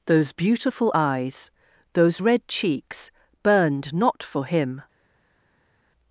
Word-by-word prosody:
Those 155 -4 +3
beautiful 230 - 0
eyes, 135 -4 -1 0.4
those 170 +1 +4
red 230 +3 +2
cheeks - - -2 0.3
burned 155 -9 +3
not 235 +10 +1
for 140 -3 -5
him. 140 -5 -2
165 Hz, 100 wpm, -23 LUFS, 140-205 Hz, 0.4 s, those